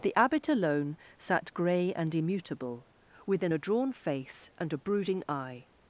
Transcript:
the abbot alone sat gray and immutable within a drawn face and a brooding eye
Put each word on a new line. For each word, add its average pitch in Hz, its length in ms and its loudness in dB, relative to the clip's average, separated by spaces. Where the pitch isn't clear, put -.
the - 140 0
abbot 262 340 4
alone 151 480 2
sat - 340 -2
gray 180 400 2
and 160 220 -2
immutable 160 720 -4
within 185 260 0
a 160 80 2
drawn 240 360 0
face - 640 -6
and 160 160 -2
a 143 40 -4
brooding 190 480 0
eye 131 420 -6